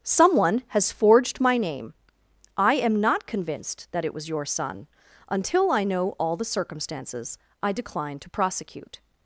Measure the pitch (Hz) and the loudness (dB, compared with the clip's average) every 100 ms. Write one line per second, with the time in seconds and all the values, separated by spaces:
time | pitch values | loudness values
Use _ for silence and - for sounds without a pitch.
0 | - - 339 302 170 226 - 214 - - | -2 4 6 6 4 2 0 0 0 2
1 | 214 233 247 - 254 247 185 135 113 - | 6 6 6 0 2 2 -2 -4 -10 -16
2 | _ _ _ _ _ - 202 294 233 214 | _ _ _ _ _ 0 2 2 2 2
3 | 214 370 - 208 160 147 - - - 175 | 2 0 -2 -6 -4 -6 -8 -14 -6 -4
4 | 160 156 156 156 147 - 143 131 147 _ | -4 -6 -6 -6 -4 -4 -4 -8 -16 _
5 | _ _ - 196 185 370 381 247 196 185 | _ _ -4 -4 0 2 2 2 0 0
6 | 185 - 165 170 226 - 175 156 - 147 | -2 -2 -4 -2 -4 -4 -6 -8 -8 -8
7 | 147 123 117 - _ _ 202 185 160 180 | -8 -10 -10 -14 _ _ -4 -4 -6 -6
8 | 147 143 - - 185 - - - - - | -6 -10 -10 -2 -2 -2 -12 -18 -18 -20
9 | _ _ | _ _